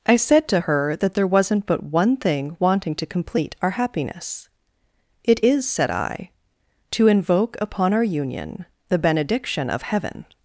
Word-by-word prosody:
I 230 Hz, -, +7 dB
said 300 Hz, +7 st, +4 dB
to 185 Hz, -5 st, +3 dB
her 150 Hz, -2 st, 0 dB
that 195 Hz, 0 st, -1 dB
there 195 Hz, -1 st, +2 dB
wasn't 195 Hz, +2 st, +2 dB
but 170 Hz, -4 st, -1 dB
one 180 Hz, -, +2 dB
thing 150 Hz, -, -2 dB
wanting 185 Hz, -3 st, +1 dB
to 160 Hz, -, -4 dB
complete 175 Hz, -5 st, -4 dB
our 180 Hz, -, +1 dB
happiness: 245 Hz, +4 st, -5 dB, 0.8 s
'it 230 Hz, -1 st, +3 dB
is,' 260 Hz, +3 st, +3 dB
said -, -, 0 dB
I, -, -, -5 dB, 0.6 s
'to 225 Hz, -1 st, +5 dB
invoke 200 Hz, +2 st, +2 dB
upon 205 Hz, -2 st, 0 dB
our 225 Hz, +1 st, +3 dB
union 170 Hz, -, -5 dB, 0.2 s
the 180 Hz, -, +2 dB
benediction 160 Hz, -, -1 dB
of -, -, -4 dB
Heaven. 210 Hz, -1 st, -5 dB
195 Hz, 160 wpm, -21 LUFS, 165-225 Hz, 0.8 s, I